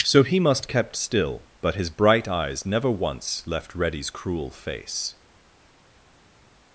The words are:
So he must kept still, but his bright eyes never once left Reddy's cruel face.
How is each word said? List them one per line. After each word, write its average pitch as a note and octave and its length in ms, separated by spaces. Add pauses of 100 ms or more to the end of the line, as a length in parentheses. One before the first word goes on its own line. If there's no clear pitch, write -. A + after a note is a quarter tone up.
So C#3 200
he E3 160
must D3+ 280
kept - 280
still, D2+ 480 (180)
but E2 140
his F2+ 140
bright G#2+ 380
eyes D#2 380
never A#2 240
once F2 560
left E2 300
Reddy's D#2+ 340
cruel D#2+ 420
face. - 640 (1600)